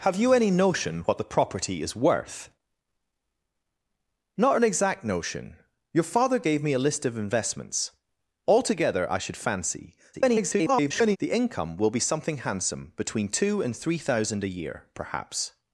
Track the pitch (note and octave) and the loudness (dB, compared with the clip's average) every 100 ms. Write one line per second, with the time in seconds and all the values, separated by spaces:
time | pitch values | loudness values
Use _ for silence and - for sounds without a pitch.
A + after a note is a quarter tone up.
0 | G3 F3+ B3 B3+ A3 F3+ F#3+ - - E2 | 2 4 4 6 6 4 4 2 -2 -2
1 | F2 G2+ - - C#3 G2 - F2 D#2+ G#2+ | 0 0 0 0 0 -2 -4 -4 -4 2
2 | D3 F#2+ - - - _ _ _ _ _ | 2 2 -2 -14 -16 _ _ _ _ _
3 | _ _ _ _ _ _ _ _ _ _ | _ _ _ _ _ _ _ _ _ _
4 | _ _ _ - C4+ A#3+ A#3 F3+ G3 - | _ _ _ 2 2 4 2 2 0 0
5 | A2+ F2 - - A#1 - _ _ _ D3+ | -2 -2 -4 -8 -12 -18 _ _ _ 0
6 | E3 A#3 B3+ B3 D#3+ D3+ D3+ C3 C#3+ - | 2 2 2 2 0 0 0 2 0 0
7 | C3 A2+ G#2 A2+ - - A1+ - - _ | -4 -4 0 0 -2 -8 -8 -6 -6 _
8 | _ _ _ _ - G#3+ - F3+ C#3+ F#2 | _ _ _ _ 4 4 4 0 2 0
9 | F2 F#2+ - - B2 G2 E2+ - - _ | 0 -2 -4 -4 -4 -2 -4 -8 -12 _
10 | _ - C4 A3+ F#3 G3+ D#3+ C4 C#3+ - | _ -2 2 2 2 0 2 2 2 2
11 | A3+ G3 D3 G#3+ B3 - E2 E2 G#2+ A2+ | 0 2 0 0 -2 -2 -6 0 0 2
12 | - D#3 D#3 C#3+ C#3 F#2+ - C#2 C#2+ - | 0 -2 -2 -4 -4 -4 -4 -6 -12 -6
13 | - A2+ G2+ - G3+ G#3 B2+ A2+ D#3 E3+ | -4 -2 -2 0 0 0 -4 -4 -4 -4
14 | - A#2 A2 G#2 G2 F2+ D2 - _ - | 0 0 0 -2 -4 -6 -8 -10 _ -12
15 | - - - - - _ _ | -10 -10 -10 -8 -8 _ _